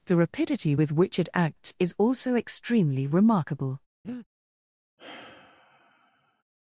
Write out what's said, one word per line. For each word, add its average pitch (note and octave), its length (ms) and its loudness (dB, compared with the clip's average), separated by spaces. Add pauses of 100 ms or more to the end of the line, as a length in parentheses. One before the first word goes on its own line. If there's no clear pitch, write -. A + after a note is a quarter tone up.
The F#3 100 2
rapidity E3+ 600 0
with D3+ 200 2
which E3+ 260 0
it E3+ 140 -2
acts - 460 -4
is F3+ 200 0
also B3 380 0
extremely D#3 680 0
remarkable. D3 760 0 (2750)